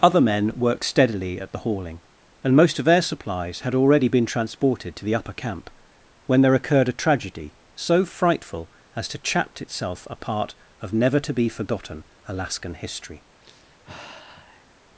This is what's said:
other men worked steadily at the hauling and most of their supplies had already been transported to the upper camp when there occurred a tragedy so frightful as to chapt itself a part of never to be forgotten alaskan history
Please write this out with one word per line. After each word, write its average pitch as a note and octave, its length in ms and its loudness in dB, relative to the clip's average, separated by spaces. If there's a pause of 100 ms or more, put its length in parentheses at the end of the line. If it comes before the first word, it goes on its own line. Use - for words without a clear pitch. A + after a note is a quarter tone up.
other F3 200 6
men G#2+ 340 2
worked A#2+ 280 0
steadily F#2+ 560 0
at F#2+ 120 -10
the - 80 -10
hauling F#2 420 -6 (400)
and C3 140 4
most E3 220 6
of B2+ 80 -2
their E3+ 160 4
supplies F2+ 580 -6
had B2 140 -4
already C3+ 340 4
been A#2+ 160 4
transported A2+ 720 -2
to - 80 -14
the G#2+ 100 0
upper G#2 200 -6
camp G2 340 -10 (580)
when C3 140 4
there C3+ 140 6
occurred C3 340 2
a - 140 -6
tragedy G2 500 -2 (240)
so F3 300 2
frightful - 640 -2 (260)
as A#2 120 -6
to - 100 -10
chapt - 420 -4
itself - 500 -8
a - 60 -10
part - 380 -6 (260)
of F#2+ 140 -8
never B2 260 2
to - 140 -6
be A#2 160 0
forgotten F#2+ 540 -8 (220)
alaskan F2+ 500 -8
history - 480 -14 (1700)